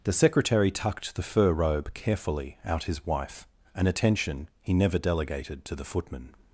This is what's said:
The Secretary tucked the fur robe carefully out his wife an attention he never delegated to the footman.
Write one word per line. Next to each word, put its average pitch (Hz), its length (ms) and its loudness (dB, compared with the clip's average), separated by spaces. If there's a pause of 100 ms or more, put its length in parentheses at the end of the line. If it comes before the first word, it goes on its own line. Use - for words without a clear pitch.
The 98 100 -2
Secretary 120 580 4
tucked - 440 -6
the 101 60 -4
fur 98 300 4
robe 78 420 0
carefully 76 720 -4
out 80 200 -4
his 78 200 -4
wife 69 420 -6 (280)
an 92 100 0
attention 92 600 0 (140)
he 95 120 0
never 90 240 4
delegated 76 680 -4
to - 100 -8
the - 80 -10
footman. 65 500 -8 (200)